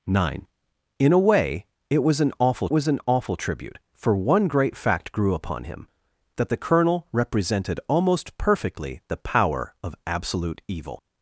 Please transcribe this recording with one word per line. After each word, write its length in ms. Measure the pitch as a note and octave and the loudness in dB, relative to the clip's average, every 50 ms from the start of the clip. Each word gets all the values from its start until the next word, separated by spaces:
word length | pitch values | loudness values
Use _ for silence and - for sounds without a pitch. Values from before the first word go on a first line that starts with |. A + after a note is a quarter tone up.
| _ | _
Nine 400 | - F#2+ G2 F2+ D2+ C2+ - - _ _ _ _ _ _ _ _ _ _ | 0 0 2 2 0 -2 -6 -12 _ _ _ _ _ _ _ _ _ _
In 160 | _ C3+ C#3+ F3 | _ 4 4 6
a 60 | F#3 | 6
way, 480 | F#3+ G#3 G#3+ E3 F2+ C#2 C#2+ F2 - _ _ _ _ _ | 6 6 4 4 2 0 -4 -6 -8 _ _ _ _ _
it 140 | C#3 D3+ B2 | -2 2 2
was 160 | D#3 D3+ C#3 | 2 2 2
an 100 | D#3 C3+ - _ | 0 -2 0 _
awful 300 | B2+ B2+ B2 - - - | 0 0 2 0 -2 0
was 160 | D3 D#3 C#3 D#3 | 0 0 0 0
an 100 | C#3+ - - | -2 0 0
awful 300 | - B2+ B2 - - F#2 | 0 0 0 0 -4 -6
tribute, 420 | - - - E2 - C2+ - - - _ _ _ | -4 -4 -6 -6 -6 -8 -14 -14 -18 _ _ _
for 220 | _ - A#2+ G#2 | _ 0 0 2
one 320 | G2 F#2 A2+ E3 G#3 G#3 | 2 2 2 2 4 2
great 280 | E3+ D3 C#3 C3+ C3+ - | 2 2 2 0 0 -2
fact 360 | - - A#2+ F#2 E2+ - - | -2 0 0 0 0 -2 -6
grew 220 | - A2 G#2 G2 F#2 | -2 0 0 2 0
upon 300 | E2 - - D#2 A#1+ B1 | 0 -4 -6 -8 -8 -8
him: 240 | - - - - _ _ _ _ _ _ _ _ _ _ | -10 -12 -12 -14 _ _ _ _ _ _ _ _ _ _
that 140 | - A#2+ - | -6 -2 -2
the 80 | A#2+ | -2
colonel 500 | - - - E3 E3 E3+ E3+ F3 F3 - _ | -4 0 2 2 4 4 2 0 -2 -4 _
represented 680 | - A#2 B2 _ - G#2+ F#2 - A2 G2 F#2+ - F2+ - - | -2 -2 -2 _ 0 -2 0 0 -2 -2 -2 -2 -6 -6 -2
almost 480 | - C#3 E3+ F#3 F#3 F3+ E3+ - - _ | 0 0 2 4 2 0 0 -2 -10 _
perfectly 640 | - - G#3 G#3 - - F#2+ _ - D#2 C#2 B1+ - _ | -2 2 2 2 2 0 -6 _ -6 -8 -8 -10 -12 _
the 80 | _ F#2 | _ -8
power 600 | - _ - - A#2+ G#2 E2 C#2+ C2 A#1 - _ _ | -8 _ -2 0 2 2 2 0 -2 -6 -8 _ _
of 140 | - F2 D2+ _ _ | -10 -10 -10 _ _
absolute 540 | F2 E2+ F2 - - - F2+ E2+ E2+ D#2+ - _ | -6 -6 -4 -4 -4 -4 -4 -4 -4 -6 -8 _
evil. 360 | - F#2+ E2 C#2+ D2 A#1+ - _ _ _ _ | -8 -8 -8 -8 -10 -14 -14 _ _ _ _